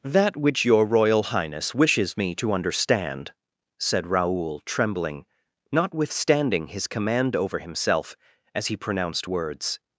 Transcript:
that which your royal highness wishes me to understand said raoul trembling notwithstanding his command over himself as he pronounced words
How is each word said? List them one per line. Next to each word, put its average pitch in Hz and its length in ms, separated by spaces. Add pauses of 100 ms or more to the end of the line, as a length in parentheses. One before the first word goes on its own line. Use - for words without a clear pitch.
that 190 340
which 143 280
your 110 200
royal 110 380
highness 82 520
wishes 120 420
me 95 180
to 107 180
understand 87 800 (440)
said 87 300
raoul 87 580
trembling 87 600 (460)
notwithstanding 147 960
his 98 200
command 113 480
over 90 240
himself 82 560 (400)
as 104 120
he 107 100
pronounced 92 500
words 82 540 (180)